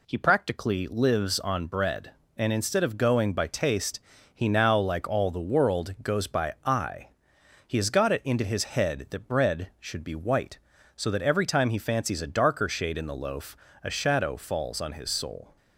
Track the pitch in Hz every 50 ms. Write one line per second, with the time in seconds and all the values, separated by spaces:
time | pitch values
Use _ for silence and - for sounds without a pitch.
0 | _ - - 113 - 170 185 202 - - 117 - - 117 101 92 92 - 101 110
1 | 131 131 120 107 101 95 90 - - 98 95 90 85 82 - 95 98 90 65 50
2 | 50 - - _ _ _ _ - 110 110 110 110 110 - - 190 175 135 107 104
3 | 123 120 123 120 110 107 90 90 82 82 - - - 147 113 98 - - - -
4 | _ - - - - _ _ - 120 107 104 107 113 113 110 107 98 92 87 87
5 | - - 104 104 101 92 82 90 85 90 120 156 143 110 92 90 87 95 95 -
6 | - - 104 104 95 - - 87 82 76 - _ _ 135 131 120 82 55 50 50
7 | - - _ _ _ _ _ _ _ - - - _ _ - 113 98 104 - 190
8 | 220 226 185 - _ 139 123 117 113 95 113 98 - - - 127 98 85 73 67
9 | 65 - - 92 101 _ 123 135 135 101 82 82 95 - _ _ - - - 85
10 | 80 87 78 78 82 107 131 123 - - - - _ _ _ _ - - _ -
11 | - 113 101 98 85 143 151 190 190 - - 143 131 120 113 104 - - 113 113
12 | 104 - 98 82 82 76 90 113 120 156 147 - 107 87 - - 90 82 80 80
13 | 80 76 71 65 67 69 67 69 - - - _ - - - - - 98 - -
14 | - 143 143 135 95 73 64 60 - - 95 80 73 60 60 - 82 76 76 76
15 | 62 - - - - 65 50 50 50 - _ _ _ _ _